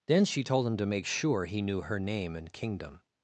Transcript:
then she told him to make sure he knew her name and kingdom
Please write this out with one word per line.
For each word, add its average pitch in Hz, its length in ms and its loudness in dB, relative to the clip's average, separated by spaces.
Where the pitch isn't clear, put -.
then 185 180 6
she 139 180 -2
told 131 240 2
him 113 120 0
to 104 80 0
make 101 200 0
sure 113 400 0
he 104 160 -4
knew 98 200 0
her 101 180 -4
name 95 360 -2
and 82 160 -10
kingdom 85 500 -8